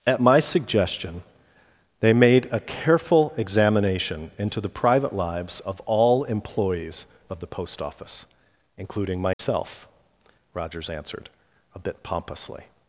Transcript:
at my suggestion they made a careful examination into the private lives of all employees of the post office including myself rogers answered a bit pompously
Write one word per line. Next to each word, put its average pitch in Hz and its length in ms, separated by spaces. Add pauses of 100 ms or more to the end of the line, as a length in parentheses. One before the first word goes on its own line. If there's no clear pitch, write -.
at 127 140
my 127 200
suggestion 92 800 (760)
they 113 140
made 123 360
a 110 120
careful 160 720
examination 101 1000
into 104 240
the 98 80
private 135 440
lives 87 480
of 95 200
all 120 420
employees 95 800 (220)
of 85 120
the 90 60
post - 360
office - 440 (520)
including 95 420
myself - 680 (680)
rogers 82 340
answered 78 400 (480)
a - 40
bit - 220
pompously - 680 (180)